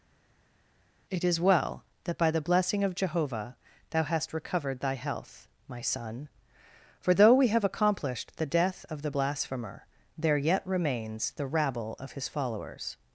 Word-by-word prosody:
"It 180 Hz, -2 st, -3 dB
is 175 Hz, -2 st, +3 dB
well 185 Hz, -1 st, +3 dB, 0.2 s
that 170 Hz, -1 st, -4 dB
by 165 Hz, -2 st, +4 dB
the 160 Hz, -1 st, 0 dB
blessing 180 Hz, +5 st, +2 dB
of 190 Hz, -3 st, 0 dB
Jehovah 145 Hz, -, -2 dB, 0.4 s
thou 160 Hz, -1 st, +2 dB
hast 160 Hz, 0 st, -2 dB
recovered 155 Hz, -5 st, -3 dB
thy 135 Hz, -1 st, 0 dB
health, 140 Hz, +3 st, -7 dB, 0.2 s
my 120 Hz, -, -9 dB
son, 120 Hz, +3 st, -3 dB, 0.7 s
for 180 Hz, -, +4 dB
though 210 Hz, +5 st, +10 dB
we 260 Hz, -1 st, +6 dB
have 230 Hz, 0 st, +2 dB
accomplished 195 Hz, -, 0 dB
the 160 Hz, -, -1 dB
death 170 Hz, +5 st, +1 dB
of 155 Hz, -2 st, -6 dB
the 150 Hz, -2 st, -3 dB
blasphemer, 135 Hz, -6 st, -3 dB, 0.3 s
there 155 Hz, -2 st, +3 dB
yet 170 Hz, +7 st, +1 dB
remains 125 Hz, -12 st, -1 dB
the 145 Hz, -, -3 dB
rabble 130 Hz, -7 st, -1 dB
of 135 Hz, -, -9 dB
his 140 Hz, -1 st, -4 dB
followers. 110 Hz, -, -5 dB
155 Hz, 155 wpm, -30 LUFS, 130-180 Hz, 0.7 s, though